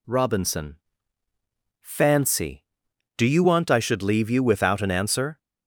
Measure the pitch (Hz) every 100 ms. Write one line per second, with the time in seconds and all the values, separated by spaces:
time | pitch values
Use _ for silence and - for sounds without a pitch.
0 | - 127 127 104 90 87 73 73 _ _
1 | _ _ _ _ _ _ _ _ - -
2 | 147 147 131 - 78 65 _ _ _ _
3 | _ - 117 160 180 170 170 123 - 107
4 | 98 107 107 127 123 101 92 101 101 90
5 | 101 - 143 156 _ _